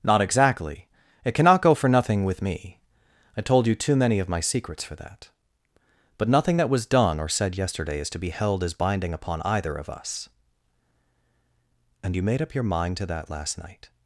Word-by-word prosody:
"Not 105 -1 +5
exactly. 100 - +2 0.4
It - - -2
cannot 180 +4 +7
go 165 -3 +7
for 135 - +1
nothing 115 -5 +3
with 95 -1 -3
me. 95 -1 -7 0.6
I - - -3
told 130 -2 +3
you 110 - +3
too 145 - +1
many 120 -6 +3
of 95 -1 -4
my 85 -1 -2
secrets 80 - -2
for - - -11
that. - - -18 0.9
But 110 - -2
nothing 155 +7 +3
that 165 -5 +2
was 125 -4 +1
done 105 - +3
or 80 - -5
said 95 +2 -1
yesterday 80 -6 -4
is 75 - -6
to - - -8
be 90 0 -6
held 95 0 -2
as 85 -1 -4
binding 90 -1 -2
upon 80 +1 -7
either 100 -8 -2
of 75 - -11
us." - - -8 1.7
"And 90 -2 -4
you 90 - -2
made 115 +8 0
up 160 -1 -6
your 135 - -1
mind 90 -3 -2
to 100 - -5
that 80 -3 -8
last 75 -1 -6
night?" - - -18
100 Hz, 200 wpm, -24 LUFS, 85-125 Hz, 1.7 s, cannot